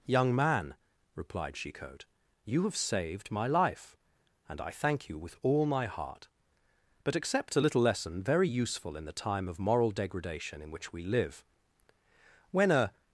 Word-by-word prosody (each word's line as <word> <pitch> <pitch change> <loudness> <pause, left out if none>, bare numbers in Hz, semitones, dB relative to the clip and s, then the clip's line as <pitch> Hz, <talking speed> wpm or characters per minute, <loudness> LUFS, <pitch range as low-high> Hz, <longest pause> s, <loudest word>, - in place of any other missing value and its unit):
"Young 130 -1 +4
man," 140 - +2 0.4
replied - - -7
Chicot, - - -10 0.4
"you 150 - +1
have 215 -4 -1
saved 95 +4 -2
my 105 +1 -2
life, 170 +7 +2 0.5
and - - -10
I - - -6
thank 145 -2 -1
you 75 - -8
with 80 -1 -13
all 150 +4 +4
my 135 -3 +1
heart; - - -9 0.8
but - - 0
accept - - 0
a - - +6
little 145 -5 +4
lesson 95 -5 +1
very 185 - +4
useful 120 -10 -2
in 80 - -9
the 75 - -10
time 100 -4 -3
of 85 - -11
moral 115 +3 +4
degradation 90 -7 -6
in 75 +1 -14
which 80 - -10
we 85 0 -9
live. 95 - -1 1.1
When 195 -1 +5
a 125 -9 +4
110 Hz, 165 wpm, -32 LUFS, 90-140 Hz, 1.1 s, a